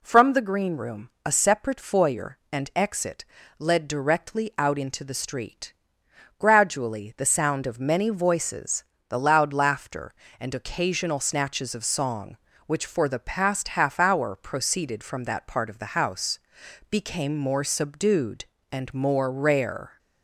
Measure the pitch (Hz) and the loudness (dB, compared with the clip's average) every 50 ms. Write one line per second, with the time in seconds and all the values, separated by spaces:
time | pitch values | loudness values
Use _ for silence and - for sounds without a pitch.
0 | _ - - 233 247 277 262 262 226 190 190 202 196 185 170 135 110 120 113 104 | _ 8 8 8 8 8 4 2 0 0 -2 -2 -2 -2 -2 -4 -6 -8 -8 -10
1 | 104 - _ _ _ 160 - - - 202 214 - - 277 262 - - - - 196 | -14 -18 _ _ _ 0 2 4 4 4 4 2 0 -6 -6 -6 -6 0 4 4
2 | 175 147 123 104 90 - - _ _ _ - 139 139 - _ - 196 208 - - | 4 4 2 -2 -8 -10 -12 _ _ _ -6 -6 -6 -2 _ -2 -2 0 -2 -6
3 | - 185 - - - _ _ - - - _ _ 151 160 170 170 151 139 147 147 | -6 -6 -8 -12 -20 _ _ -20 -20 -20 _ _ 0 2 2 2 2 -2 -4 -2
4 | 131 147 160 175 _ - - 220 220 208 _ - 147 143 143 143 135 135 - - | 2 2 2 2 _ -6 -6 -4 -6 -4 _ 0 0 2 2 0 -4 -6 -6 -8
5 | 143 135 131 - - - - 135 110 - _ _ - - _ _ _ _ _ _ | -10 -8 -8 -8 -8 -6 -6 -8 -8 -8 _ _ -16 -16 _ _ _ _ _ _
6 | _ _ _ - - _ _ _ - 214 220 214 208 175 - 143 123 113 110 107 | _ _ _ -20 -20 _ _ _ 4 8 8 8 6 4 0 -6 -6 -4 -6 -8
7 | 101 104 - - 135 - - - 156 147 143 135 131 131 113 120 131 143 160 180 | -10 -12 -6 -2 0 2 2 2 2 0 0 -2 -4 -6 -6 -4 0 2 2 2
8 | 208 226 214 175 175 180 175 165 - - - - - - - - _ _ _ _ | 2 0 0 2 2 2 2 2 -2 -6 -6 -8 -6 -6 -6 -6 _ _ _ _
9 | _ _ - 123 135 147 156 156 151 147 139 139 143 143 143 - - - - 80 | _ _ -4 0 4 6 6 6 4 4 2 2 2 2 0 -2 -8 -14 -12 -12
10 | 67 - _ _ - - - _ 120 131 131 123 _ - - - 175 185 175 - | -12 -14 _ _ -20 -20 -14 _ -8 -8 -8 -8 _ -8 -4 -2 -2 -2 0 -2
11 | 185 170 151 139 - - - 143 139 135 - - 139 120 - 117 107 - - - | -2 -2 -2 -2 -2 -2 -2 -2 -4 -2 -4 -6 -6 -6 -8 -6 -4 -4 -2 -2
12 | 143 131 117 107 98 98 101 _ _ _ _ _ _ - 156 160 - - - 175 | -2 -2 -4 -6 -10 -14 -18 _ _ _ _ _ _ -4 -4 -4 -4 -6 0 0
13 | 156 139 131 120 _ - - 185 190 196 202 190 - - - 180 156 139 - - | 0 0 0 -6 _ -8 -4 0 0 0 0 -2 -6 -4 0 0 0 2 2 2
14 | 175 185 196 160 123 104 95 _ - - - 135 - - - 190 165 127 113 104 | 4 4 4 2 0 -4 -6 _ -10 -8 -6 -4 -2 -2 -2 -2 -4 -6 -8 -10
15 | - - - 131 123 113 113 - _ - - 127 110 107 104 - 107 - - - | -8 -8 -8 -8 -6 -6 -6 -6 _ -4 -4 -2 -2 -2 -8 -12 -12 -6 -2 -2
16 | 151 - 92 - - - - _ _ _ _ - - - - - - _ - 208 | -2 -2 -2 -4 -4 -4 -6 _ _ _ _ -20 -20 -20 -20 -20 -8 _ -2 -2
17 | - - - 180 143 143 151 151 139 131 135 139 143 - - - 156 143 143 - | -2 -4 -6 -4 -2 -2 -2 -2 0 0 0 0 0 -2 -2 -2 -2 -4 -4 0
18 | 196 214 208 165 127 104 95 - - _ _ _ _ _ - 131 131 - - 131 | 2 4 4 4 2 -2 -6 -10 -14 _ _ _ _ _ -8 -8 -8 -6 -4 -2
19 | 135 139 143 135 131 127 131 135 139 151 147 139 123 101 - - - - - _ | 0 2 2 2 2 0 -2 0 2 2 4 2 2 -2 -4 -8 -12 -14 -20 _
20 | _ _ _ _ | _ _ _ _